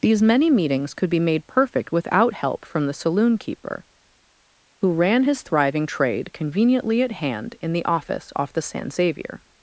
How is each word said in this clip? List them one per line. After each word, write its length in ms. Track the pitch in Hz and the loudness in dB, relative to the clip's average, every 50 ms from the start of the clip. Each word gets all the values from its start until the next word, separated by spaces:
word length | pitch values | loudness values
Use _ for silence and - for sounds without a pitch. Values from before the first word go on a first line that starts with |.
These 200 | - 214 220 208 | 4 4 4 4
many 280 | 220 220 226 262 311 330 | 4 4 4 4 4 4
meetings 440 | 285 208 165 143 139 131 139 147 - | 4 4 2 2 0 -2 -2 -6 -4
could 160 | - 190 165 | -4 -2 0
be 100 | 175 165 | 0 0
made 280 | 170 165 160 160 - | 2 2 0 -2 -4
perfect 440 | - - 254 269 247 - 127 107 - | 0 0 0 0 2 0 -4 -2 0
without 420 | - 170 - - - 185 226 240 208 | -2 -2 -2 0 2 2 2 2 0
help 320 | - - 135 - - - | -2 -4 -4 -4 -4 -10
from 220 | - - 160 147 | -6 -4 -2 -2
the 60 | 139 143 | -2 -4
saloon 440 | - - 165 165 196 226 240 233 | -2 -2 0 2 2 2 2 2
keeper, 480 | 208 - - - _ - - 50 - - _ _ _ _ _ _ _ _ _ _ _ _ _ _ _ _ _ _ _ | 0 -2 -8 -10 _ -10 -10 -10 -10 -12 _ _ _ _ _ _ _ _ _ _ _ _ _ _ _ _ _ _ _
who 100 | - 185 | 0 0
ran 340 | 170 160 170 190 220 254 | 2 2 2 4 4 4
his 200 | 269 277 285 - | 2 2 0 -2
thriving 440 | - - 170 151 143 139 143 151 156 | -2 -2 0 2 2 2 0 -2 -4
trade 460 | 147 - - 143 127 104 110 - - | -4 -2 0 0 0 0 -4 -6 -8
conveniently 720 | - - 160 147 143 196 226 240 254 254 - 220 226 233 | -8 -6 -6 -4 0 2 2 2 2 0 0 0 0 0
at 80 | 254 247 | 0 -2
hand 460 | 220 - - 139 120 104 - - - - | -4 -6 -4 -4 -4 -4 -8 -10 -12 -8
in 120 | - 165 | -6 -4
the 120 | 165 175 - | -4 -2 0
office 480 | - 170 156 - - - - - - - | 0 -2 -2 -2 -6 -8 -8 -8 -6 -4
off 160 | - 143 - | -4 -4 -2
the 80 | - 165 | -4 -6
San 300 | - - - - - - | -6 -6 -10 -8 -10 -6
Xavier. 520 | - - 180 175 151 - - - - - _ _ _ _ | -2 0 0 0 -2 -4 -10 -14 -14 -16 _ _ _ _